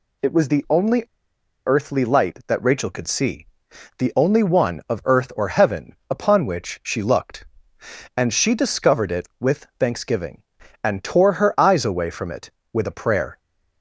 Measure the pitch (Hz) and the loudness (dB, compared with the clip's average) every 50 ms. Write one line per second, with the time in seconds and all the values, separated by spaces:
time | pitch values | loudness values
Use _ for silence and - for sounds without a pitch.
0 | _ _ _ _ - 139 - 165 156 123 151 143 - - 147 170 196 220 240 247 | _ _ _ _ -4 0 2 0 2 2 0 -2 0 0 0 0 2 2 0 0
1 | - _ _ _ _ _ _ _ _ _ _ _ _ - 135 147 139 - 139 135 | -2 _ _ _ _ _ _ _ _ _ _ _ _ 0 0 0 0 -2 -2 -2
2 | 127 110 135 135 104 87 - - _ - 117 - - 123 143 135 - 98 - - | 0 2 2 2 2 0 -4 -12 _ -4 -4 0 0 0 0 0 -2 -8 -8 -8
3 | 82 - - - 139 113 73 - - _ _ _ _ _ - - - - _ - | -8 -8 -4 -4 -4 -4 -4 -8 -16 _ _ _ _ _ -20 -20 -20 -20 _ -4
4 | 131 123 - 131 147 185 208 226 214 180 160 185 135 90 85 71 - - 117 104 | -4 0 2 2 2 4 4 2 2 4 2 2 2 2 -2 -8 -6 -6 -6 -4
5 | - - 131 127 123 - - - 104 90 - - 202 117 101 78 60 - _ _ | 2 2 2 2 2 -2 -6 -4 -4 -2 4 2 2 2 2 -6 -8 -14 _ _
6 | _ _ - - - - 208 202 147 101 87 87 - - - - _ - - 117 | _ _ -8 -2 2 2 2 2 2 -2 -4 -6 -8 -10 -14 -12 _ -6 -6 -4
7 | 98 110 123 101 - - - - - - _ - _ _ _ _ - - - - | 0 0 0 0 0 -6 -18 -20 -20 -20 _ -20 _ _ _ _ -20 -20 -20 -20
8 | - - _ - 127 120 104 - - 214 247 220 285 - - - - 165 160 123 | -20 -8 _ -2 -2 0 0 0 0 0 0 0 -2 -4 -4 2 2 2 2 2
9 | 104 82 87 90 - _ _ _ 120 131 147 - - _ _ _ 131 120 117 - | 0 -4 -4 -6 -6 _ _ _ -2 -2 -2 -2 -6 _ _ _ -2 -2 -2 -6
10 | - - 120 95 87 71 - _ _ _ _ _ - - _ _ - 110 101 95 | -4 -4 -4 -4 -4 -10 -12 _ _ _ _ _ -20 -20 _ _ -4 -4 -4 -4
11 | - - - 175 185 202 180 160 208 202 - - 156 185 196 151 - 110 90 87 | -8 0 2 4 4 4 2 2 0 0 2 4 4 4 4 2 0 -2 -2 -2
12 | 85 85 - - 95 87 71 - - - _ _ _ _ - 117 98 98 - - | -4 -6 -6 -8 -10 -10 -10 -12 -14 -20 _ _ _ _ -4 -4 -4 -4 -8 -4
13 | - 120 107 92 67 - - _ _ _ _ _ _ _ _ _ | -2 0 0 0 -2 -4 -10 _ _ _ _ _ _ _ _ _